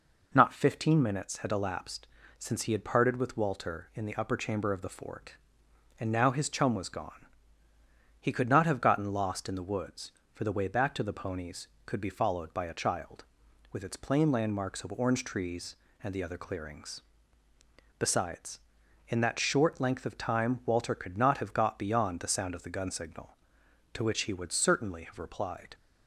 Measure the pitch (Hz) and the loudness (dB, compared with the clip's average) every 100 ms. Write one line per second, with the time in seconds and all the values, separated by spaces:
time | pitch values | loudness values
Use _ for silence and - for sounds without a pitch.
0 | _ _ _ 135 123 - 143 - - 160 | _ _ _ 6 6 6 0 2 4 4
1 | 117 98 - - 98 104 98 87 - - | 4 0 -6 -6 -2 0 0 -4 -8 -14
2 | - - - - - 110 - 107 - 120 | -16 -20 -20 -16 -6 -4 0 -2 2 4
3 | 123 123 123 113 101 95 95 82 - - | 4 2 -4 -2 -2 -2 -6 -8 -10 -8
4 | 107 107 110 117 - 107 104 95 92 - | -6 -4 -2 -2 -2 -2 0 -2 -6 -10
5 | - 90 - - _ _ _ _ _ - | -12 -12 -16 -20 _ _ _ _ _ -6
6 | 113 113 131 131 143 - 135 104 87 85 | 0 4 4 2 -4 0 2 2 -4 -10
7 | 78 - - _ _ _ _ _ _ _ | -10 -16 -20 _ _ _ _ _ _ _
8 | _ _ - 131 120 143 170 127 117 104 | _ _ -4 -2 4 6 6 4 4 4
9 | 101 98 95 - - 95 90 101 78 - | 0 0 -2 -2 -6 -6 -2 -4 -4 -12
10 | - _ _ - 107 101 95 120 139 - | -16 _ _ -4 -2 0 0 2 2 0
11 | 104 95 98 92 87 - - _ - 110 | -4 -4 -6 -6 -6 -12 -16 _ -8 -4
12 | 98 - 110 90 80 - 87 - 113 87 | -4 0 2 2 -4 -6 -6 -2 -2 -2
13 | - - - _ - _ - 98 92 - | -8 -16 -20 _ -20 _ -12 -10 -8 -10
14 | - 139 156 123 110 101 95 - 92 101 | 0 4 4 4 0 -2 -4 -6 -8 0
15 | 123 127 - 107 87 87 - - _ _ | 2 2 0 -4 -4 -6 -10 -16 _ _
16 | 110 95 85 85 - 90 76 76 - - | -6 -4 -4 -6 -6 -6 -8 -12 -14 -14
17 | _ _ _ _ _ _ _ - _ _ | _ _ _ _ _ _ _ -20 _ _
18 | 117 117 90 80 - - _ _ _ _ | 0 0 0 -6 -12 -16 _ _ _ _
19 | - 117 117 - - 139 165 - 127 127 | -2 2 2 2 2 4 4 2 -2 -2
20 | 123 - - 113 117 123 - 117 - 117 | -6 -6 0 2 2 0 2 0 2 -6
21 | 92 92 131 139 104 - 110 - 101 117 | -4 2 4 4 -2 0 0 0 0 2
22 | 101 87 - - 92 87 90 95 95 - | 2 -2 -4 -2 -2 -6 -8 -6 -6 -6
23 | 82 85 - _ _ _ _ _ _ - | -10 -12 -16 _ _ _ _ _ _ -2
24 | 113 104 - 90 87 - - 170 104 85 | 0 0 -2 -4 -4 4 4 4 0 -8
25 | 82 - 82 - 95 82 - - _ _ | -12 -12 -12 -6 -6 -6 -14 -20 _ _